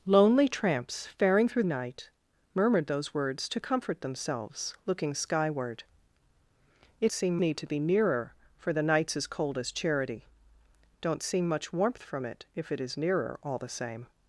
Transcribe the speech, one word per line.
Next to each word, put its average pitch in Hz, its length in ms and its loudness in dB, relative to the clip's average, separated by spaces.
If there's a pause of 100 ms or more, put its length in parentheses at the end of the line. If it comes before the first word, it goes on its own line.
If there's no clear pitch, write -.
Lonely 214 420 8
tramps - 560 -2
faring 202 420 2
through 240 180 -2
night 131 440 -4 (440)
murmured 190 320 4
those 143 280 -4
words 139 360 -2
to - 100 -4
comfort 247 400 -2
themselves, - 840 -6
looking 165 280 -2
skyward. 147 720 -2 (1160)
"It 220 100 2
seem 180 300 0
need 160 160 2
to - 100 -10
be 147 140 -2
nearer, 156 540 2 (240)
for 170 160 -2
the 151 80 2
night's 160 340 2
as 143 100 -4
cold 143 300 -4
as 123 160 -6
charity. 135 540 -2 (760)
Don't 160 220 -2
seem 175 260 0
much 156 240 -2
warmth 196 300 0
from 131 240 -6
it - 180 -10 (100)
if 160 160 -8
it 135 120 -2
is 123 160 -6
nearer, 143 460 0
all 135 140 -4
the 123 120 -8
same." 120 380 -8 (220)